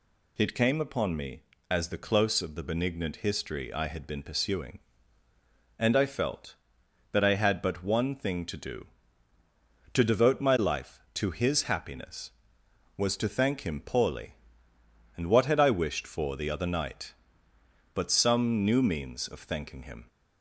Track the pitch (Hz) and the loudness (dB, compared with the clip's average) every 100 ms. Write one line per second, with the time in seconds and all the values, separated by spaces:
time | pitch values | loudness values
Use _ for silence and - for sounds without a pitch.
0 | _ _ _ - 104 - 123 151 151 127 | _ _ _ -2 -2 2 2 2 -4 0
1 | 101 78 69 - _ _ _ 90 82 80 | 0 0 -4 -10 _ _ _ -2 -2 -8
2 | - 107 110 - 82 78 76 82 90 85 | 2 2 4 0 -4 -8 -4 -2 -2 -2
3 | 82 76 104 101 - 73 62 76 78 78 | -6 -2 -2 -2 -4 -6 -6 -4 -4 -4
4 | 67 73 71 76 - 95 65 - _ _ | -8 -8 -6 -6 -2 -4 -4 -14 _ _
5 | _ _ _ _ _ _ _ - 113 123 | _ _ _ _ _ _ _ -2 2 4
6 | 139 - 76 - - - _ _ _ _ | 2 0 -4 -4 -16 -20 _ _ _ _
7 | _ 107 101 101 104 90 92 85 92 113 | _ 2 4 4 2 2 -2 -2 0 0
8 | 131 139 98 87 85 73 67 58 - _ | 0 -4 -4 -4 -4 -8 -10 -10 -14 _
9 | _ _ _ _ _ _ _ _ - - | _ _ _ _ _ _ _ _ -2 2
10 | 113 104 120 135 135 127 92 71 64 - | 4 6 6 6 2 4 2 0 -6 -20
11 | _ - 101 80 120 147 - 87 - 69 | _ -4 -4 0 0 0 -2 -4 -4 -12
12 | - - - _ _ _ _ _ _ - | -12 -14 -16 _ _ _ _ _ _ -2
13 | 98 - 107 - 131 139 - 73 - 127 | -2 0 -2 2 0 0 -6 -6 0 2
14 | 101 64 - - - _ _ _ _ _ | 2 0 -10 -18 -20 _ _ _ _ _
15 | _ - 85 117 131 147 143 95 78 - | _ -6 4 4 4 4 4 4 0 -4
16 | - - 71 69 76 76 90 87 71 - | -8 -4 -4 -2 -4 -2 -2 -2 -4 -8
17 | - _ _ _ _ _ _ _ _ - | -16 _ _ _ _ _ _ _ _ -4
18 | 90 - 120 120 120 113 101 123 123 78 | 0 2 4 4 2 2 4 4 4 0
19 | 65 60 - - - 80 73 67 65 57 | -4 -10 -10 -10 -6 -6 -6 -12 -12 -14
20 | - _ _ _ | -16 _ _ _